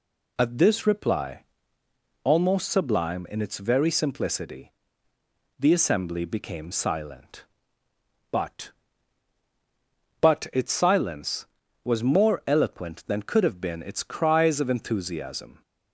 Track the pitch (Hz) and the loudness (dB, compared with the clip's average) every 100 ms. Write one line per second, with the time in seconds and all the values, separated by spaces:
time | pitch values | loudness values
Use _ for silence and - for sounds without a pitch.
0 | _ _ _ - 120 120 185 208 208 208 | _ _ _ -2 0 4 4 4 0 0
1 | - 85 67 - _ _ _ _ _ _ | 0 0 -2 -10 _ _ _ _ _ _
2 | _ _ 131 160 180 190 - 196 143 101 | _ _ 2 4 4 0 0 -2 2 0
3 | 82 90 90 107 104 - 101 127 160 - | 0 -4 -6 -4 -4 -4 0 2 2 0
4 | 147 135 90 - 78 67 - _ _ _ | -2 -2 -4 -4 -8 -10 -16 _ _ _
5 | _ _ _ _ _ _ 139 170 - 101 | _ _ _ _ _ _ 2 2 2 0
6 | 90 85 85 110 - 85 80 - 107 80 | 0 -4 -4 -6 -6 -10 -8 -4 -4 -4
7 | 76 64 62 - - _ _ _ _ _ | -8 -14 _ -20 -20 _ _ _ _ _
8 | _ _ _ 110 80 - - _ _ _ | _ _ _ -4 -4 -10 -20 _ _ _
9 | _ _ _ _ _ _ _ _ _ _ | _ _ _ _ _ _ _ _ _ _
10 | _ _ 160 151 - 135 123 - 180 196 | _ _ 4 4 -2 -2 -2 0 2 2
11 | 101 76 71 - - _ _ _ 120 117 | 0 -6 -8 -10 -12 _ _ _ -2 0
12 | 120 165 220 190 - 151 127 - 87 85 | 2 4 2 0 0 2 0 -2 -10 -8
13 | - 107 - 220 180 90 90 85 82 - | -4 -4 0 0 0 -2 -6 -6 -8 -10
14 | - - 160 160 165 143 127 120 - 107 | -10 -2 2 4 4 2 -2 -2 -2 -4
15 | 87 82 67 69 58 - _ _ _ | -2 -6 -6 -10 -14 -20 _ _ _